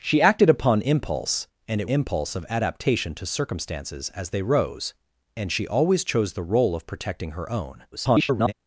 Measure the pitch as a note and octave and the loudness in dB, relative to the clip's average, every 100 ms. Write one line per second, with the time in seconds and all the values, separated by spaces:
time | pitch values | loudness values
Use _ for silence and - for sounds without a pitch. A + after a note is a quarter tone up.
0 | - D3+ F3 G#3+ E3+ C#3+ C3 G#2+ B2 D3+ | 2 6 6 8 6 6 4 4 2 0
1 | - C#2+ - - - _ - G#2+ F#2+ C#3+ | 0 -4 -2 -6 -6 _ -4 -4 0 -2
2 | C3+ E2+ D2 F#2 F2 A2+ G2+ - - A#2+ | 0 -2 -2 -6 -4 -2 -2 -2 0 0
3 | - D#2 F2+ - C#3+ E2+ - D#2 C#2+ C#2+ | -2 -8 -6 -4 -4 -4 -6 -8 -8 -10
4 | - - F2+ G2+ F#2+ C#3 E2 - - - | -10 -10 -6 -4 0 0 0 -4 -10 -12
5 | _ _ _ - G2 - F#2+ A2+ E3 F#3+ | _ _ _ -8 -6 -4 -2 0 2 2
6 | - A#2+ G2+ - E2+ A2+ A#2 E2 - F#2 | 0 0 0 -4 0 2 2 0 -6 -8
7 | - F2+ E2 D#2+ E2 A#2 C#2 B1+ - - | -8 -6 -8 -8 -6 -6 -6 -12 -16 -6
8 | - D#3 - A2+ A2+ - | 2 4 4 0 0 0